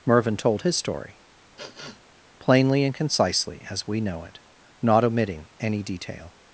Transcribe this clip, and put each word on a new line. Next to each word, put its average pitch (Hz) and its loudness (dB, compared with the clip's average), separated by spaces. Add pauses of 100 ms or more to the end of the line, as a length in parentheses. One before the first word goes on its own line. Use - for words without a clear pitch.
Mervyn 117 4
told 107 0
his 175 -2
story, - -8 (1160)
plainly 135 4
and 135 -2
concisely, - -2
as 98 -8
we 110 -2
know 85 -6
it - -18 (440)
not 113 6
omitting 107 -2 (120)
any 107 -2
detail. - -10 (180)